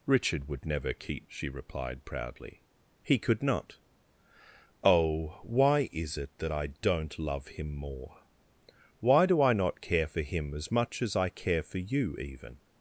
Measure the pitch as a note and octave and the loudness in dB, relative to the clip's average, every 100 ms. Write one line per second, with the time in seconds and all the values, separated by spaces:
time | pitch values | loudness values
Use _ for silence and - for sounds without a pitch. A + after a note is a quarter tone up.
0 | - C3 - D#2 C#2 C#2 D#2 D2 C2 B1 | 4 2 2 -4 -4 -6 -2 -2 -2 -6
1 | - C#2 - - C#2+ C2+ - C#2 B1+ B1+ | -6 -8 -8 -8 -8 -8 -10 -8 -6 -8
2 | - C#2 A#1+ - A#1+ - _ _ _ _ | -8 -6 -6 -10 -14 -14 _ _ _ _
3 | - B2+ - A2 C#3+ G2+ - - _ _ | 0 0 2 0 0 -2 -4 -20 _ _
4 | _ _ _ - - - _ _ G2 F2 | _ _ _ -20 -20 -20 _ _ 6 6
5 | D#2+ D#2+ D#2+ - - A#2+ C3+ D3 C3 D#2 | 4 0 -4 -10 -4 2 4 4 0 -4
6 | D#2 D2 C#2 _ D#2+ D2+ D2 C#2+ G#2 E2+ | -4 -6 -8 _ -4 -2 -4 -2 0 0
7 | D#2 - D#2 C#2 - - D2+ D2 C#2+ C2+ | -2 -4 -4 -4 -6 -8 -6 -6 -6 -8
8 | B1+ - _ _ _ _ - _ _ _ | -12 -16 _ _ _ _ -20 _ _ _
9 | A#2 C#3+ F3+ E3+ C3+ A2 F2+ - - E2+ | 4 6 6 6 6 6 2 -2 0 2
10 | D2+ E2+ D2 E2+ D2 D2+ D2+ A#2 A#2+ - | 2 -2 -2 -2 -2 -6 0 0 0 -2
11 | A#2 G2+ F#2 - - E2 - F#2+ F#2+ C#3 | -2 0 -2 -2 0 0 0 -6 -2 -2
12 | G2+ G#1+ C#2 C2 A#1 A#1+ _ _ | -2 -4 -8 -10 -14 -16 _ _